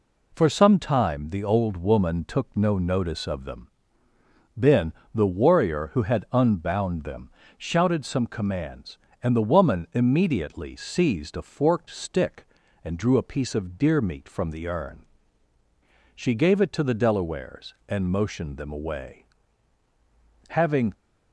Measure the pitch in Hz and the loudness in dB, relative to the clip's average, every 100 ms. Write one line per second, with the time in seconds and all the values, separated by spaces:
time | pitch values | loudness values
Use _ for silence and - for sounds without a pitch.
0 | _ _ _ - 160 - 202 196 - 135 | _ _ _ 0 0 6 6 6 4 2
1 | 95 73 76 98 104 113 113 90 90 110 | 2 -2 -6 -6 2 2 2 -2 2 4
2 | 87 85 80 139 - 104 104 98 87 92 | 4 0 -2 -4 -2 0 2 2 0 0
3 | 87 78 - 73 67 64 62 _ _ _ | -2 -6 -6 -8 -8 -14 -18 _ _ _
4 | _ _ _ _ _ - 127 127 80 - | _ _ _ _ _ 0 4 4 2 -8
5 | _ 110 101 90 135 180 98 76 78 127 | _ 0 0 4 4 4 2 -2 -4 -4
6 | 95 113 - 127 123 98 85 98 95 85 | -2 -2 0 2 2 2 -2 -2 -4 -6
7 | 73 64 64 _ - _ - 170 180 170 | -8 -12 -16 _ -20 _ -4 0 0 -2
8 | - - 117 - 101 95 76 65 - - | -2 -4 -4 -4 -4 -4 -8 -12 -20 -20
9 | _ _ 123 117 107 175 170 90 80 120 | _ _ 0 0 4 4 4 0 -2 0
10 | 123 147 190 113 73 - 73 64 - - | 2 2 2 0 -4 -8 -12 -12 -6 0
11 | 175 87 71 85 - - 147 170 - - | 0 0 -6 -10 -12 0 0 0 -6 -16
12 | - 185 170 - _ _ _ _ 85 85 | -4 -2 -2 -4 _ _ _ _ -10 -4
13 | 117 127 - 139 123 113 92 87 147 156 | 2 2 0 -6 -4 -4 -6 0 2 2
14 | 101 69 - - 85 80 85 87 69 82 | 0 -6 -10 -6 -4 -4 -6 -6 -8 -14
15 | _ _ _ _ _ _ _ _ _ _ | _ _ _ _ _ _ _ _ _ _
16 | _ - - 113 170 196 196 - 135 110 | _ -6 -2 2 2 2 0 0 -2 2
17 | 113 101 85 73 65 - - _ _ 101 | 2 2 -2 -6 -10 -18 -20 _ _ -4
18 | 90 95 104 - 78 69 73 73 78 73 | 0 0 -2 -4 -10 -8 -10 -8 -6 -8
19 | 65 60 _ _ _ _ _ _ _ _ | -10 -18 _ _ _ _ _ _ _ _
20 | _ _ _ _ _ - 165 147 113 - | _ _ _ _ _ -2 0 2 0 -4
21 | _ _ _ | _ _ _